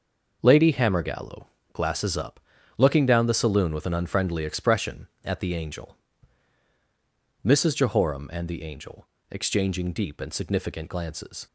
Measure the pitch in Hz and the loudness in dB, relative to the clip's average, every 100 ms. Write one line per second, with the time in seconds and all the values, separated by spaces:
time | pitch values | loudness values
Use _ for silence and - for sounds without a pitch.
0 | _ _ _ _ 123 151 160 135 117 90 | _ _ _ _ 6 6 6 4 2 2
1 | 69 52 55 - - _ _ - 80 80 | -2 -6 -10 -14 -18 _ _ -4 -2 0
2 | 104 80 57 _ _ _ _ - 135 160 | -2 -2 -6 _ _ _ _ 2 4 4
3 | 131 120 117 113 120 101 87 78 92 85 | 4 4 4 2 2 4 2 0 -2 -2
4 | 87 98 95 82 78 - - 110 - - | 0 0 0 -2 -4 -2 0 0 0 -10
5 | 82 _ - 95 90 85 78 - - _ | -18 _ -8 -4 -4 -4 -6 -10 -14 _
6 | _ _ _ _ _ _ _ _ _ _ | _ _ _ _ _ _ _ _ _ _
7 | _ _ _ _ 107 139 165 - 123 110 | _ _ _ _ 2 2 2 0 2 2
8 | 82 69 71 85 85 85 78 71 - - | 0 -2 -8 -6 -6 -6 -8 -12 -14 -18
9 | _ _ _ 95 - 101 95 92 87 85 | _ _ _ -8 -2 0 0 0 -4 -4
10 | 90 - 76 - 90 95 - 82 80 90 | -6 -6 -8 -6 -2 -2 -2 -8 -6 -6
11 | 82 - - - - | -6 -10 -12 -14 -16